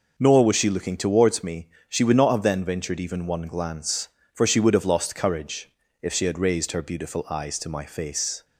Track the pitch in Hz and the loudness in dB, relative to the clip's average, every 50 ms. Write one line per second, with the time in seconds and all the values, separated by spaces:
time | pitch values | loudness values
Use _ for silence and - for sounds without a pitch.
0 | _ _ _ _ 127 135 139 135 120 110 101 - - 104 98 90 - 95 92 90 | _ _ _ _ 6 8 8 8 8 6 4 2 0 0 0 -2 -4 -6 -6 -4
1 | - 101 101 110 117 113 - - - 87 82 82 82 _ _ _ _ _ - - | -2 2 4 6 6 4 4 -2 -8 -8 -8 -10 -12 _ _ _ _ _ -2 0
2 | 127 117 120 131 139 135 127 110 101 107 95 95 92 87 90 92 - - 90 82 | 2 4 6 6 6 4 2 2 2 0 0 0 -2 -4 -4 -4 -4 -6 -6 -6
3 | 90 85 90 90 87 87 87 85 82 80 85 87 85 82 82 78 73 - - - | -6 -6 -6 -6 -4 -4 -4 -6 -6 -6 -6 -6 -6 -6 -8 -8 -6 -6 -6 -6
4 | - _ _ _ _ _ _ - 117 107 - 117 107 113 104 98 87 92 87 85 | -8 _ _ _ _ _ _ 0 0 2 4 4 4 6 4 4 2 2 0 0
5 | - - - - - 98 87 78 76 - - - - _ _ _ _ _ _ _ | 0 -6 -6 -2 -2 -2 -2 -2 -8 -10 -12 -14 -14 _ _ _ _ _ _ _
6 | - 76 - - 95 90 80 82 95 92 90 85 80 - - 87 78 - 90 80 | -8 -6 -4 -2 -2 -2 -2 0 -2 0 0 -2 -4 -4 -6 -8 -6 -6 -8 -8
7 | 80 - - 87 - - 82 76 73 73 - - - 82 78 73 71 - - - | -8 -8 -8 -8 -6 -6 -8 -8 -8 -8 -10 -10 -8 -8 -8 -10 -10 -10 -10 -10
8 | 80 73 - - - - - - _ _ _ | -8 -8 -6 -6 -6 -6 -8 -10 _ _ _